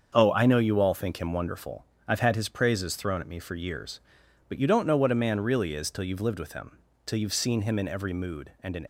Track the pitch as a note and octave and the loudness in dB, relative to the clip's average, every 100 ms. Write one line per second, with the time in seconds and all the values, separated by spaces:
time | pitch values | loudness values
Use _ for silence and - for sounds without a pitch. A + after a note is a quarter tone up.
0 | _ A#2 G#2+ G2 B2 B2 A2+ G#2 G2 F2 | _ 6 6 6 6 6 4 4 4 2
1 | F#2 - E2+ F2 F2 - - G#1+ _ _ | -4 -4 -4 -2 -4 -6 -10 -12 _ _
2 | - A2 A#2+ A2 G#2 - A#2+ A2 F2+ - | -4 2 2 0 -6 0 0 0 -4 -4
3 | G2+ F#2 D2+ E2+ - F2 F2 C#2+ G#1 - | -4 -4 -6 -12 -10 -8 -6 -8 -12 -18
4 | _ _ _ _ _ - C#3 A3+ D#3+ D3 | _ _ _ _ _ -2 2 2 4 2
5 | C3+ A#2+ A#2 G#2 G#2+ C3 F2 D2 D2+ - | 4 2 2 0 0 0 0 -4 -6 -6
6 | F#2 F#2+ A2+ F#2+ D2+ - - - _ _ | -4 -2 -2 -4 -8 -10 -14 -20 _ _
7 | - A2 G#2 - B2 A#2 G#2 G#2+ F#2+ F#2+ | -6 -4 -2 -2 0 0 0 -2 -2 -4
8 | G2 F2+ F#2 D2+ C2+ _ F#2+ F2+ | -4 -4 -6 -8 -12 _ -8 -8